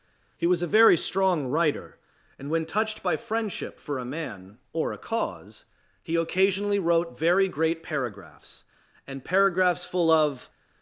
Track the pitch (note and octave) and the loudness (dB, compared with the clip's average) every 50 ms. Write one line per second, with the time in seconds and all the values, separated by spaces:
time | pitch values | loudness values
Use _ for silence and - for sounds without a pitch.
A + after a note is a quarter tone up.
0 | _ _ _ _ _ _ _ _ E3 F3 F3+ - F3 D3+ E3+ A3 A3+ A3 F3+ D#3+ | _ _ _ _ _ _ _ _ 0 0 2 2 0 2 4 6 6 6 6 4
1 | - - - F#3+ F#3+ F#3+ F3+ D#3 C#3 B2+ C3+ D#3+ E3+ D#3 A2+ G2+ F2 D#2+ - _ | 2 -2 0 2 2 2 2 0 -2 -2 0 2 2 0 0 -2 -10 -12 -18 _
2 | _ _ _ _ _ _ _ - C3+ C#3+ D#3 E3 D#3+ D#3+ - G#3 A3 - - - | _ _ _ _ _ _ _ -12 -6 -2 -2 -2 -2 -2 -2 -2 -2 -2 -6 -4
3 | - F#3 E3+ D3 - - A3 A3+ A3 G3+ - - C3 G2+ - - - - C#3+ C3 | -2 -2 -2 -2 -4 -4 -2 -2 -2 -2 -4 -6 -6 -6 -8 -12 -8 -6 -6 -4
4 | A#2+ B2 C#3+ E3 D#3+ B2+ G#2 F#2 F#2 F#2+ G#2 _ _ _ - E3 D3 A#2+ G#2+ G#2 | -4 -6 -6 -6 -6 -6 -8 -10 -14 -16 -18 _ _ _ -4 -2 -2 -2 -4 -6
5 | - - A3 A3+ F3+ A2 F2+ E2 E2 G2+ - - - _ _ _ _ _ _ _ | -6 -4 -2 -2 -2 -2 -6 -10 -12 -12 -14 -14 -14 _ _ _ _ _ _ _
6 | _ - E3 E3 E3 E3 - F#3 F#3+ G3+ - F#3+ G3+ G3+ G3+ G3+ E3+ E3 E3+ E3+ | _ -2 0 0 0 0 0 2 2 2 2 -2 -2 0 0 0 2 2 2 2
7 | F3 E3+ C3 A2 D#3 E3 F3+ G3 G3 F#3 D3+ C#3 D#3+ D#3+ E3 D#3+ - - D#3+ C#3+ | 2 -2 -6 -2 2 2 4 4 2 0 0 0 0 0 0 -2 -6 -4 -2 -2
8 | C3 A#2 F#2+ G2 E2+ D#2 D2+ - - - - - - _ _ _ _ _ _ _ | -2 -4 -6 -10 -16 -16 -18 -18 -16 -14 -14 -14 -16 _ _ _ _ _ _ _
9 | _ - C3+ C3+ - - F3+ G3 G3 G3 E3 F3+ F#3 F3+ E3+ - - - - F#3 | _ -10 -10 -10 -4 0 2 4 4 4 4 2 2 2 2 0 -6 -4 0 2
10 | E3+ D#3+ D#3+ D#3 D3+ D3+ C#3 B2 - - _ _ _ _ _ _ | 4 6 6 6 4 2 0 -6 -14 -20 _ _ _ _ _ _